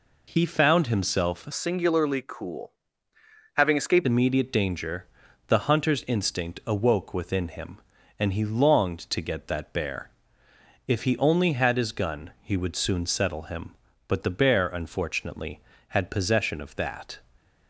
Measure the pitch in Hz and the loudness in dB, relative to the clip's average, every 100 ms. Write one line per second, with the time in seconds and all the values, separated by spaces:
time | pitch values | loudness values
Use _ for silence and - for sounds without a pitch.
0 | _ _ - 170 170 - 147 170 127 107 | _ _ -4 0 0 2 4 4 4 0
1 | 92 98 87 87 - - 175 180 170 165 | 2 0 0 -2 -8 -6 -4 0 2 2
2 | 147 139 - - 95 71 - _ _ _ | 2 -2 -6 -10 -8 -8 -12 _ _ _
3 | _ _ _ - _ - 143 147 - 175 | _ _ _ -20 _ 2 2 2 4 2
4 | 156 120 127 131 131 110 98 87 80 87 | 4 4 4 2 0 0 0 -2 -6 -8
5 | - _ _ _ _ 107 - 151 156 143 | -10 _ _ _ _ 2 4 2 2 -2
6 | - 113 - - 85 - - 104 117 104 | -2 -2 -2 -6 -8 -8 -4 0 2 2
7 | - 92 85 95 82 - 82 92 _ _ | 0 -6 -2 -2 -2 -8 -14 -16 _ _
8 | _ _ 104 98 107 110 147 143 92 82 | _ _ -2 0 -2 2 4 4 2 -4
9 | - - 82 78 - 76 76 87 73 67 | -6 -6 -4 -6 -4 -6 -4 -4 -4 -8
10 | - _ _ _ _ _ _ _ - 120 | -12 _ _ _ _ _ _ _ -2 0
11 | 131 - 147 170 180 123 127 123 110 - | 0 2 2 4 2 2 2 2 -2 -2
12 | 87 76 82 - - 95 87 - - 92 | -4 -4 -12 -18 -4 -2 -2 -2 -2 -2
13 | 85 - 95 80 78 85 85 - _ _ | -2 -2 -2 -2 -8 -10 -10 -18 _ _
14 | - 98 101 90 135 110 90 87 82 - | -4 -2 -2 2 4 4 2 -2 -6 -4
15 | 82 - 87 - 80 - _ _ _ 104 | -4 -4 -6 -8 -10 -10 _ _ _ -2
16 | 92 104 92 110 - 78 71 - 78 - | 0 -4 2 0 0 -8 -10 -6 -6 -6
17 | - - _ _ _ _ | -14 -18 _ _ _ _